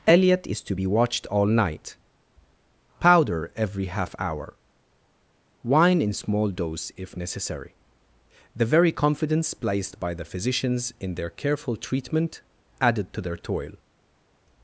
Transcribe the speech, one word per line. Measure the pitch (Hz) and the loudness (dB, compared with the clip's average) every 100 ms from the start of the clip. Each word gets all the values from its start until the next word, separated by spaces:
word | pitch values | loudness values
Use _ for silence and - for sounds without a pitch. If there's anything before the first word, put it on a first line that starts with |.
| - | 6
"Elliot | 180 185 180 - | 6 6 2 0
is | - | -8
to | - | -4
be | 92 95 | -2 0
watched | 107 120 - - | 2 2 0 -2
all | 104 104 | 2 4
night; | 113 95 78 - - _ _ _ _ _ _ _ _ _ _ | 4 2 -4 -14 -20 _ _ _ _ _ _ _ _ _ _
powder | 175 175 120 85 78 - | 4 4 4 -2 -4 -4
every | 107 98 95 | -4 -2 -4
half | 95 90 - | -4 -6 -4
hour; | 92 78 76 _ _ _ _ _ _ _ _ _ _ _ | -6 -6 -10 _ _ _ _ _ _ _ _ _ _ _
wine | 117 143 175 180 | 2 4 6 4
in | 107 | 2
small | 101 - 104 107 | -2 -2 0 0
dose | 92 82 80 - - | -2 -4 -4 -10 -12
if | 92 90 | -12 -8
necessary." | 87 98 - 73 - _ _ _ _ _ _ _ _ | -8 -8 -8 -10 -12 _ _ _ _ _ _ _ _
The | - | -2
very | 117 156 175 | 2 4 4
confidence | 160 147 147 147 156 160 | 2 0 2 0 0 -2
placed | - 110 101 95 - | -4 -2 -2 -4 -6
by | 87 | -6
the | 85 | -6
physicians | 82 92 110 127 127 123 117 - | -8 -4 -2 -2 -2 -2 -4 -8
in | 95 | -6
their | 87 85 | -4 -6
careful | - 143 147 - 110 | -4 -4 -4 -4 -6
treatment | - 135 - 156 165 - _ _ _ _ | -4 -4 -2 -2 -2 -6 _ _ _ _
added | 123 117 - | 2 2 -4
to | - | -6
their | 87 85 | -6 -8
toil. | - 87 73 - _ _ _ _ _ _ _ _ | -4 -4 -6 -14 _ _ _ _ _ _ _ _